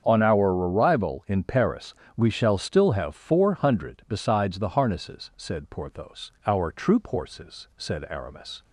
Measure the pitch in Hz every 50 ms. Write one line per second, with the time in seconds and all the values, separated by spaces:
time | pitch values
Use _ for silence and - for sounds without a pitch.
0 | _ 120 113 110 110 110 110 101 101 95 92 90 90 90 90 107 123 170 170 123
1 | 95 78 67 69 _ - 101 95 87 - - 135 113 87 64 - - - - _
2 | - - _ - 113 113 - - - 110 104 95 - - - 196 202 196 113 98
3 | 80 73 76 - - - 156 175 196 208 185 - - 285 247 90 - - - _
4 | _ _ 110 - - - 110 104 101 98 90 95 107 98 - 143 135 117 90 -
5 | - - - - - - _ - - - 92 78 73 - - - 78 69 _ -
6 | 69 - - - - - _ _ _ - 104 95 87 80 - - - - 208 247
7 | - - - 90 67 - - - - - - - - _ _ _ - - 90 76
8 | 76 - 78 71 62 64 - - - - - - _ _